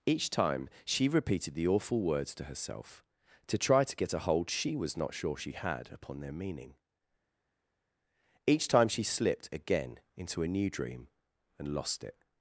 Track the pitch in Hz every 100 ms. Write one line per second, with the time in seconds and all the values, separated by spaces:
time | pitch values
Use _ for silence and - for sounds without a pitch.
0 | - 156 - - 87 65 67 - - -
1 | 131 160 - 90 - 73 85 101 - 120
2 | 90 73 69 - 71 71 - 52 - -
3 | _ _ _ _ - 110 - 135 135 -
4 | 92 82 92 82 85 - 156 151 80 -
5 | 73 - 82 71 73 - 90 65 62 -
6 | - 69 71 76 95 76 65 67 _ _
7 | _ _ _ _ _ _ _ _ _ _
8 | _ _ _ _ - 151 - 123 113 -
9 | 107 - 110 - - 76 - 87 64 58
10 | _ - 87 - 82 95 98 - 62 62
11 | 64 _ _ _ _ _ 73 73 - -
12 | 53 - _ _